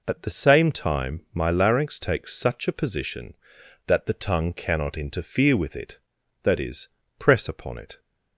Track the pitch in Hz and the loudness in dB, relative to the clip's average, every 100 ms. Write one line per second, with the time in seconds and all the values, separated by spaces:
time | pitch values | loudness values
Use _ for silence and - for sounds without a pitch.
0 | - - - - 143 147 165 - - 71 | -6 -6 -4 2 6 6 4 0 -2 -2
1 | 65 82 _ 82 82 87 101 123 151 - | -2 -6 _ -2 0 4 4 2 -2 -6
2 | - 80 - - 123 - - - 135 98 | -4 -4 -4 -2 -2 -2 -6 -4 -4 -4
3 | - - 60 - _ - - _ - 87 | -6 -10 -14 -18 _ -20 -20 _ 0 2
4 | - - - 87 82 - - 80 73 78 | 2 -4 0 0 0 -2 -2 -2 -2 -4
5 | 71 90 - - 143 120 73 64 - - | -6 -6 -4 0 2 2 -2 -6 -12 -18
6 | _ _ _ _ - 85 64 - - _ | _ _ _ _ 0 0 -2 -8 -14 _
7 | _ _ - 127 - - 65 60 - - | _ _ 4 4 2 -8 -12 -12 -14 -20
8 | _ _ _ | _ _ _